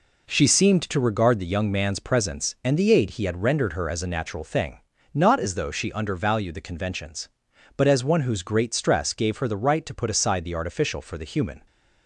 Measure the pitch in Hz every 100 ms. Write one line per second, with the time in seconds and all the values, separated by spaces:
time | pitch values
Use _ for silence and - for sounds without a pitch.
0 | _ _ - - 143 - 196 185 - 147
1 | 120 101 113 113 87 101 107 98 101 98
2 | - 127 98 71 - - 123 151 208 208
3 | 98 - 95 87 107 151 110 92 82 82
4 | 90 85 80 85 - 143 78 - _ _
5 | _ 139 185 262 104 92 73 - 107 101
6 | 104 90 104 110 92 80 - 85 92 90
7 | 80 - - _ _ _ - - 143 139
8 | 131 170 127 107 - 107 120 - - 101
9 | 73 - 110 107 127 101 127 156 - 120
10 | 107 104 113 92 82 82 85 - 151 76
11 | - 80 80 156 104 - _ _ _ _